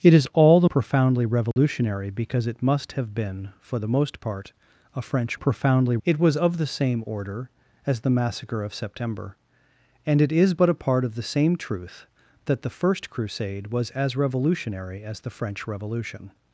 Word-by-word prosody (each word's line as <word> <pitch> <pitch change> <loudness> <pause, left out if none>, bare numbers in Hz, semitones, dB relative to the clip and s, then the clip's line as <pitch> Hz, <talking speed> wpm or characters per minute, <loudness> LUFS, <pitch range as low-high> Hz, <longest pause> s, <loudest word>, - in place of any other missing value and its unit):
It 175 -2 +10
is 145 -5 +7
all 160 +1 +9
the 175 0 +6
profoundly 130 - +3
revolutionary 115 -3 0
because 115 +4 -3
it 120 0 -6
must 140 +2 +1
have 120 -6 -5
been 100 -3 -6
for 125 - -5
the 110 - -5
most 135 +4 0
part 100 -4 -8 0.4
a 130 - -5
French 120 -1 -3
profoundly. 130 -1 +2
It 165 -3 +2
was 165 -3 +5
of 175 +2 +1
the 160 -2 -1
same 130 -4 -1
order 105 +3 -7 0.4
as 135 -5 0
the 130 - -1
Massacre 120 -2 -1
of 105 0 -7
September, 105 -2 -7 0.7
and 150 -1 +4
it 150 +1 +3
is 180 +3 +5
but 175 +1 +4
a 175 - +3
part 130 -2 0
of 115 -3 -6
the 120 - -6
same 150 +9 +2
truth 100 - -9 0.4
that - - 0
the - - -3
First 185 +2 -1
Crusade 100 -3 -6
was 120 +1 -3
as 135 0 -2
revolutionary 125 - -2
as 110 0 -10
the 125 - -9
French 100 -1 -7
Revolution. 105 -1 -7
120 Hz, 180 wpm, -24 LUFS, 105-145 Hz, 0.7 s, It